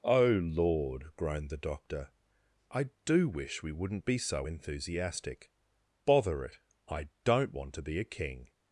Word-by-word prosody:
"Oh 125 -5 +7
Lord!" 80 -4 0
groaned 75 -2 -3
the 80 - -6
Doctor, - - -6 0.6
"I 130 +1 0 0.2
do 165 +1 +6
wish 70 - -5
we 80 - -6
wouldn't 95 +5 -4
be 125 0 +3
so 75 - -1
enthusiastic! 80 +3 -5 0.5
Bother 140 -1 +6
it, - - -14 0.3
I 75 -1 -6
don't 125 +2 +5
want 70 0 -9
to - - -7
be - - -4
a - - 0
king!" 65 -2 -7
80 Hz, 150 wpm, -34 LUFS, 75-120 Hz, 0.6 s, Oh